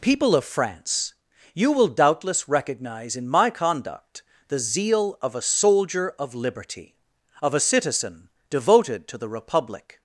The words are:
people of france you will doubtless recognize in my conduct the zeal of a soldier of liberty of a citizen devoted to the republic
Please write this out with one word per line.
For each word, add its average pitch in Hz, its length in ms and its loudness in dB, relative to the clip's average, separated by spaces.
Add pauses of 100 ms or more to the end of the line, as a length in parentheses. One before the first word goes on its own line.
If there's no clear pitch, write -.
people 269 340 4
of 135 80 2
france - 680 -6 (400)
you 226 180 0
will 262 160 4
doubtless 160 640 2
recognize 120 640 -4
in 123 140 -8
my 196 220 4
conduct 156 720 -4 (260)
the 143 100 -4
zeal 202 640 -2
of 123 140 -4
a 117 60 -6
soldier 190 760 2
of 131 160 -8
liberty 117 640 -8 (460)
of 143 100 0
a 143 80 2
citizen 110 680 -2 (220)
devoted 131 580 4
to - 80 -14
the 113 140 -8
republic 113 640 -4 (100)